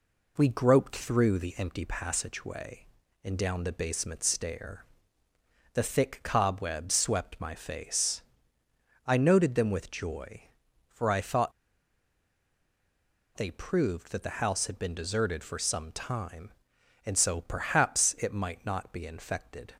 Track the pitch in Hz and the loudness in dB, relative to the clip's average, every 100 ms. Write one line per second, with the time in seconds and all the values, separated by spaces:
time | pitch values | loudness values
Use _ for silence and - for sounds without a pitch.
0 | _ _ _ - 143 - 123 135 - - | _ _ _ 2 4 6 8 8 6 -10
1 | - 120 117 95 87 - 90 - - - | 0 6 6 4 0 -4 -4 -4 -6 -4
2 | 87 - 87 - - - - - - _ | -2 -4 -4 -10 -8 -10 -10 -14 -20 _
3 | _ _ 98 92 92 90 87 85 85 82 | _ _ -6 -2 -2 -2 -4 -4 -4 -2
4 | - 80 - - 85 80 - - - _ | -6 -2 -2 -2 -4 -6 -10 -14 -18 _
5 | _ _ _ _ _ _ _ - - - | _ _ _ _ _ _ _ -2 0 2
6 | 135 - - 123 98 95 85 78 90 - | 0 -2 0 2 2 0 -4 -6 0 0
7 | - 98 - - 80 - - 78 76 - | 2 0 -2 -10 -10 -10 -10 -10 -4 -2
8 | - - _ _ _ _ _ _ _ _ | -2 -4 _ _ _ _ _ _ _ _
9 | - 127 143 190 165 123 110 92 - - | 2 4 8 6 6 2 2 0 -4 -8
10 | 87 67 65 - - _ _ _ _ _ | -6 -6 -10 -16 -20 _ _ _ _ _
11 | 113 98 - 127 - _ _ _ _ _ | 2 2 0 0 0 _ _ _ _ _
12 | _ _ _ _ _ _ _ _ _ _ | _ _ _ _ _ _ _ _ _ _
13 | _ _ _ - 98 - - 180 127 85 | _ _ _ -8 -8 -6 -2 2 2 0
14 | - 101 - - 110 92 - 98 92 85 | -6 -8 -6 -2 0 0 -4 -4 -6 -6
15 | 82 110 110 82 - 87 - 87 80 - | -2 0 0 -2 -8 -4 -2 -2 -6 -10
16 | - 120 87 82 101 - _ _ _ _ | -6 -6 -6 -12 -16 -20 _ _ _ _
17 | - 98 - 85 - 92 - 160 127 - | -2 2 2 0 -6 -6 0 2 2 2
18 | - - 104 104 90 85 107 95 - 90 | 0 0 -4 -2 -6 -6 -6 -6 -8 -12
19 | 80 82 - 92 - - - | -10 -12 -8 -8 -8 -16 -16